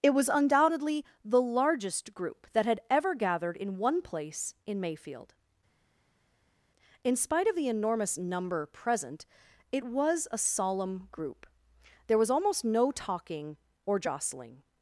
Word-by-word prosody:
It 280 0 +7
was 275 -1 +4
undoubtedly 295 +1 +4 0.2
the 250 +4 +5
largest 245 - 0
group 180 -5 -8
that 220 -1 +4
had 230 -4 +1
ever 305 +8 +4
gathered 175 - -1
in 195 -1 -6
one 255 - +2
place 155 - -6
in 205 -2 -5
Mayfield. 160 -3 -9 1.7
In 250 0 +2
spite 330 - +2
of 440 - +2
the 305 -6 0
enormous 220 -3 0
number 180 -2 -4
present 175 -4 -3 0.5
it 265 0 -1
was 290 +7 +1
a 225 - -4
solemn 190 -2 0
group. 160 - -9 0.6
There 220 -1 +4
was 225 +2 +4
almost 330 +3 +2
no 230 +3 +3
talking 165 - -7 0.3
or 200 0 +2
jostling. 130 -7 -5
220 Hz, 140 wpm, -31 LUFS, 180-275 Hz, 1.7 s, It